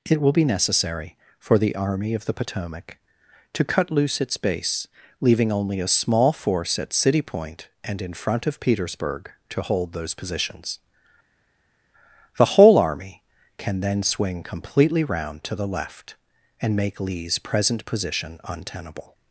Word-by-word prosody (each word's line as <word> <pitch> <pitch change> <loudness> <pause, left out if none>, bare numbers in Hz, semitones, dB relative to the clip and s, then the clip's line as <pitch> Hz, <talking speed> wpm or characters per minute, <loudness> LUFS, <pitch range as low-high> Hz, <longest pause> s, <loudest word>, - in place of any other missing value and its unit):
It 160 -1 +4
will 140 -1 +4
be 160 +2 +4
necessary 85 - +1 0.2
for 110 - +4
the 105 -1 0
Army 100 +3 -3
of 110 -1 -4
the 110 - -2
Potomac 85 -9 -8 0.6
to - - +1
cut 180 -2 0
loose 145 -2 +1
its - - -2
base, - - -2 0.3
leaving 120 -3 +4
only 100 -1 -2
a 90 - -4
small 115 - +4
force 90 - -1
at - - -8
City 140 +3 +4
Point 80 - -10 0.2
and 100 0 -6
in 90 -2 -8
front 120 - -3
of 150 - -3
Petersburg 100 -9 -3 0.2
to - - -5
hold 90 -1 -3
those 85 -1 -5
positions. - - -5 1.6
The - - +4
whole 210 +2 +12
army 90 +4 -2 0.4
can 95 -2 -4
then 100 0 -1
swing 95 -2 -1
completely 150 - +1
round 80 - -6
to - - -5
the 100 0 -4
left 90 -5 -8 0.5
and 110 -2 0
make 100 -1 -3
Lee's 90 -3 -2
present 110 +1 0
position 85 -6 -4
untenable." - - -11
100 Hz, 150 wpm, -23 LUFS, 90-120 Hz, 1.6 s, whole